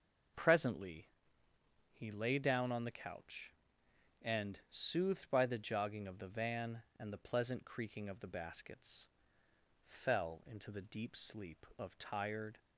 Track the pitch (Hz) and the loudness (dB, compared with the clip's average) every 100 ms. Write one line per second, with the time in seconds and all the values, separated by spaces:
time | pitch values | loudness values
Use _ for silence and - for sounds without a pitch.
0 | _ _ _ - - 165 127 78 95 78 | _ _ _ 2 8 8 8 -2 -6 -8
1 | - _ _ _ _ _ _ _ _ - | -14 _ _ _ _ _ _ _ _ -10
2 | 110 104 113 143 139 127 123 120 120 - | -6 0 2 4 4 4 4 0 -2 -4
3 | 98 85 - - - _ _ _ _ _ | -8 -10 -12 -12 -14 _ _ _ _ _
4 | _ _ 117 110 101 95 - - - 165 | _ _ -2 0 0 -6 -10 -6 0 2
5 | 190 185 - 131 127 120 107 110 104 107 | 2 2 4 4 6 2 0 2 2 -2
6 | 98 92 95 110 113 117 117 117 - - | -6 -6 -6 -2 0 0 -2 -6 -10 -8
7 | 107 101 - 120 120 127 - - 110 107 | -6 -6 0 2 2 -2 -4 -4 -4 -4
8 | 104 95 95 90 82 - - - - - | -6 -6 -6 -4 -4 -6 -8 -12 -10 -10
9 | - _ _ _ _ _ _ _ - - | -10 _ _ _ _ _ _ _ -20 -4
10 | - 113 82 82 - 107 - 101 92 107 | 2 2 2 -6 -12 -10 -6 -8 -6 -6
11 | 120 - - 110 92 80 - - 92 - | -4 -2 -4 -4 -10 -12 -18 -10 -10 -8
12 | - 104 101 110 107 110 _ | -4 -2 0 -2 -6 -10 _